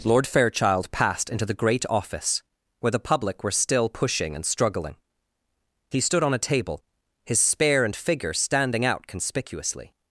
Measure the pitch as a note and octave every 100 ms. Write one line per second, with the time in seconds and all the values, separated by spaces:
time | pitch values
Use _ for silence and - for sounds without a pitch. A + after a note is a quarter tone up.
0 | A2 A#2+ C3+ D3+ A#2 - G#2+ F#2 - -
1 | A2 F2+ - A2 G#2 G#2 A2+ B2 - A2
2 | - D#2+ - - _ _ _ _ A#2+ A#2
3 | - D#3 G#2 - G#2 - - C3 A2+ -
4 | C3 - D#2+ D2+ - - A#2 F2+ D2+ -
5 | _ _ _ _ _ _ _ _ _ C3
6 | - F3 D3 B2+ - C#3 G#2+ D2+ _ _
7 | _ _ - A#2 - - D3+ C#3 A2+ -
8 | - D3+ D#2+ - - C#3 C3 A2+ B2+ G2
9 | - F#2+ - C#3 - D#2+ - - - _
10 | _